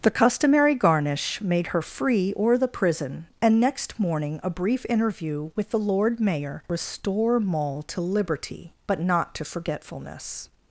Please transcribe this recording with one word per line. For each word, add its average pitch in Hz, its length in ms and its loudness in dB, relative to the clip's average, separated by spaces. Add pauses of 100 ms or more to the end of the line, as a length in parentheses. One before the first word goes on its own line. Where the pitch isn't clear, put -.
The 233 60 6
customary 294 640 4
garnish 151 680 2
made 175 260 0
her 170 160 0
free 214 520 0
or 233 220 2
the 254 100 2
prison, 165 600 -2 (120)
and 226 200 6
next - 400 0
morning 156 440 -2
a 185 60 -2
brief 190 400 0
interview 160 680 0
with 208 140 -2
the - 80 0
Lord 208 420 2
Mayor 151 480 -2
restore 214 720 0
Moll 151 440 -2
to - 180 -6
liberty 170 720 -4 (140)
but 196 120 0
not 175 360 0
to 156 100 -6
forgetfulness. - 1040 -8 (200)